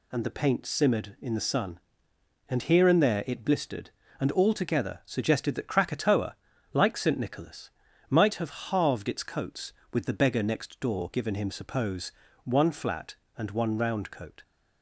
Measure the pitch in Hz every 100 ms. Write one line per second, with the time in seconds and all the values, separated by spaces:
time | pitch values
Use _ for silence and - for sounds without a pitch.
0 | _ 120 113 - 143 120 - - 143 113
1 | 101 - 131 110 - 131 95 87 _ _
2 | _ _ _ _ _ 127 - 170 180 180
3 | 139 104 117 120 113 143 - 92 90 _
4 | _ - 135 185 202 214 175 156 98 90
5 | - - 123 143 - 120 - - 170 139
6 | - 180 87 - _ _ _ 139 202 -
7 | 165 135 113 - 82 - - _ _ _
8 | _ 143 208 - 165 - - 190 160 120
9 | 101 117 - 156 98 - - _ _ 120
10 | - 104 139 117 104 110 - - 131 95
11 | 87 127 113 101 101 - - 135 107 92
12 | - _ _ _ - 127 165 - 120 80
13 | - - _ - 104 104 113 110 117 110
14 | 95 - 78 - _ _ _ _